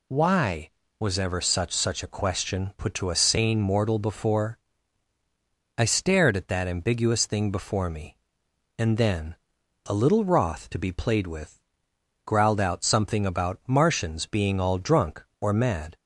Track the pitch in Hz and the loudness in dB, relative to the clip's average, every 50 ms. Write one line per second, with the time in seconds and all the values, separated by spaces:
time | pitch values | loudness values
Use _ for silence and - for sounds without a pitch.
0 | _ _ 131 139 160 175 196 185 135 101 87 78 80 _ _ _ _ _ _ _ | _ _ 0 2 2 4 4 2 2 0 -2 -4 -8 _ _ _ _ _ _ _
1 | 110 104 90 95 95 90 90 87 - - - 95 90 - - - - 101 87 - | -4 -2 0 0 -2 -2 -2 -2 -2 -2 0 -2 -2 -2 -2 -2 -2 -2 -4 -4
2 | - - - - 101 95 87 - - - 101 92 98 98 - - - 107 - - | -10 -10 -6 -2 -2 -2 -2 -2 -4 -4 -4 -4 -4 -6 -8 -6 -8 -6 -4 -4
3 | 98 90 82 - - - - 113 113 113 110 110 104 95 95 104 104 107 110 107 | -4 -2 0 0 2 2 2 2 2 2 2 2 2 2 2 0 2 0 0 0
4 | 104 110 - - - 113 107 107 107 110 113 _ _ _ _ _ _ _ _ _ | -2 -4 -4 -2 -2 0 0 0 0 -2 -6 _ _ _ _ _ _ _ _ _
5 | _ _ _ _ _ _ _ _ _ _ _ _ _ _ _ - 117 110 - - | _ _ _ _ _ _ _ _ _ _ _ _ _ _ _ 0 0 0 0 0
6 | - 180 190 190 175 131 104 92 - - 95 90 92 90 90 90 87 117 120 113 | 2 2 4 6 4 4 4 2 -2 -2 -2 -2 -2 -2 -4 -2 -2 -2 0 2
7 | 117 117 117 113 - - - 104 107 101 95 98 - - 107 98 92 87 80 78 | 2 0 2 0 0 -2 0 0 0 0 -2 -4 -4 -4 -2 -2 -2 -2 -6 -8
8 | 76 - _ _ _ _ _ _ _ _ _ _ _ _ _ - 113 113 110 107 | -12 -16 _ _ _ _ _ _ _ _ _ _ _ _ _ -2 0 0 2 2
9 | 117 107 92 82 80 80 80 _ _ _ _ _ _ _ _ _ _ - 101 101 | 2 2 2 -2 -6 -10 -12 _ _ _ _ _ _ _ _ _ _ -4 0 2
10 | 117 151 202 226 214 180 180 151 101 82 80 - - - - 90 92 92 90 - | 4 4 4 2 2 2 2 2 2 0 -4 -8 -12 -10 -6 -4 -4 -4 -4 -4
11 | - 123 113 107 95 87 80 78 85 - _ _ _ _ _ _ _ _ _ _ | -2 0 0 0 -2 -4 -8 -10 -12 -14 _ _ _ _ _ _ _ _ _ _
12 | _ _ _ _ _ - 110 104 104 107 107 101 101 90 87 - - - - 110 | _ _ _ _ _ 0 2 4 4 4 4 2 2 0 0 -2 0 2 2 2
13 | 107 - - 107 101 95 87 92 87 90 95 - _ - 131 139 156 170 - - | 2 0 -2 -2 -2 -2 -2 -2 -4 -4 -6 -8 _ 0 2 4 4 2 2 -2
14 | - 82 80 80 - - - 107 101 98 98 95 92 92 92 92 92 - 156 156 | -6 -6 -6 -8 -8 -4 -2 0 0 0 0 0 0 0 0 -2 0 2 2 2
15 | 95 80 - - - _ _ _ - 104 104 110 123 127 101 80 78 80 - _ | 2 0 -6 -14 -20 _ _ _ -2 0 2 2 2 0 -2 -4 -6 -10 -14 _
16 | _ | _